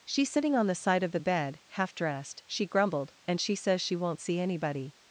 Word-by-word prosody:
"She's 275 -1 +1
sitting 295 -1 +3
on 225 -4 +4
the 185 - +1
side 185 +1 +3
of 180 - 0
the 170 - 0
bed, 155 -4 0
half 190 -2 -2
dressed," 145 -5 -4
she 210 - -1
grumbled, 175 -7 +1
"and 175 0 +1
she 205 +4 +2
says 190 -2 +2
she 180 - 0
won't 175 -2 -2
see 175 -1 -1
anybody." 150 -7 -3
180 Hz, 225 wpm, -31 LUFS, 155-195 Hz, -, on